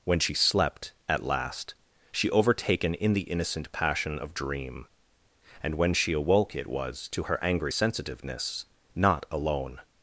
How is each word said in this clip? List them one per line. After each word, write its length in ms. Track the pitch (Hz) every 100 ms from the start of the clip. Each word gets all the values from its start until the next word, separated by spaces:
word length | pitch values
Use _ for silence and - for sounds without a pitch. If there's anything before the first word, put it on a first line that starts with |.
When 160 | - 87
she 140 | -
slept 600 | 78 - 98 76 - - _ -
at 160 | 78
last 520 | - 69 - - - - _ _ _
she 180 | - 98
overtaken 640 | 110 110 117 - 92 85
in 180 | 85 107
the 80 | 101
innocent 500 | 87 85 85 82 73
passion 480 | - 80 73 80 73
of 140 | 73
dream, 520 | - 69 69 65 64 65 _ _ _ _ _ - -
and 120 | 76
when 180 | 78 87
she 180 | 87 -
awoke 440 | 78 73 98 101
it 120 | 71 52
was, 400 | 67 65 69 -
to 140 | -
her 180 | - -
angry 300 | 87 87 76
sensitiveness, 920 | - 104 - 73 64 67 64 - - - _ _
not 320 | - 98 80 -
alone. 500 | - 76 73 65 65 - _